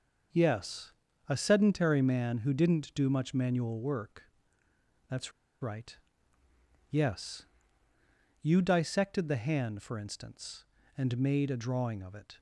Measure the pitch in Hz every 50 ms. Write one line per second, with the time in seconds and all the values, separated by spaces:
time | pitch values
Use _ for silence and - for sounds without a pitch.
0 | _ _ _ _ _ _ _ 165 170 156 123 101 - - - - - - _ _
1 | _ _ _ _ _ - 143 - - - 208 202 214 208 185 - 175 160 151 139
2 | 131 131 127 123 120 120 120 117 104 143 135 131 170 175 175 156 139 - _ -
3 | 139 131 139 135 127 - - 131 127 123 123 123 120 113 113 113 117 143 147 117
4 | 101 - _ - - _ _ _ _ _ _ _ _ _ _ _ _ _ _ _
5 | _ _ 131 127 - - - _ _ _ _ _ 135 117 104 110 113 - - -
6 | _ _ _ _ _ _ _ _ _ _ _ _ _ _ _ _ _ _ - 147
7 | 151 123 92 - - - - - - _ _ _ _ _ _ _ _ _ _ _
8 | _ _ _ _ _ _ _ _ - 151 165 190 185 185 180 175 156 - - 196
9 | 196 196 - 202 175 147 147 117 104 151 160 143 123 113 107 101 - - 123 107
10 | 104 104 - - - 110 110 - - - - - _ _ _ _ _ _ _ -
11 | 131 123 120 120 131 139 143 143 143 135 135 120 110 127 127 127 123 117 110 98
12 | 95 92 98 104 104 - - -